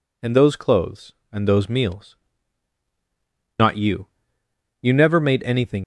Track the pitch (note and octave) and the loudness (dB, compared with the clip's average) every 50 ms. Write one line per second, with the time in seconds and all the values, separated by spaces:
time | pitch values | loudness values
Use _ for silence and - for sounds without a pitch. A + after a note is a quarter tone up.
0 | _ _ _ _ - A#2 A#2 C3 C#3+ D3 C#3+ - - - A#2+ F#2 E2+ F#2+ G2 - | _ _ _ _ -8 0 2 4 4 4 2 -2 -2 0 0 0 0 -4 -12 -20
1 | - - _ _ _ _ - G#2 G#2 G2 G2+ G#2 G2+ F#2+ A#2 C3 B2+ G2 F2 G2 | -20 -20 _ _ _ _ -8 -4 0 2 2 2 0 -2 -4 -4 -4 -4 -6 -10
2 | - - _ _ _ _ _ _ _ _ _ _ _ _ _ _ _ _ _ _ | -18 -20 _ _ _ _ _ _ _ _ _ _ _ _ _ _ _ _ _ _
3 | _ _ _ _ _ _ _ _ _ _ _ - A2 G#2+ G#2 G#2+ G#2 G#2+ F#2 F#2+ | _ _ _ _ _ _ _ _ _ _ _ 2 2 2 2 -2 -2 -2 -4 -4
4 | G2 _ _ _ _ _ _ _ _ _ _ _ _ _ _ _ - B2 B2+ C3+ | -8 _ _ _ _ _ _ _ _ _ _ _ _ _ _ _ -2 0 4 4
5 | D#3 D#3+ E3 E3+ D3+ C#3 C3 B2+ - B2 B2 B2+ A#2+ - - G2+ F#2+ | 4 4 2 0 0 0 -2 -2 -2 -2 -2 -2 -2 -4 -6 -8 -8